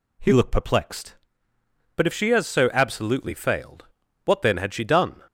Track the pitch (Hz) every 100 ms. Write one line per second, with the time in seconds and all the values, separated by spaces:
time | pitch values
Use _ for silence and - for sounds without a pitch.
0 | _ _ - 131 - - - 123 - -
1 | - _ _ _ _ _ _ _ _ -
2 | 170 - 214 233 - - 123 123 135 -
3 | 107 131 - 98 - 90 73 - - _
4 | _ _ - 196 113 92 98 - 107 160
5 | 127 - -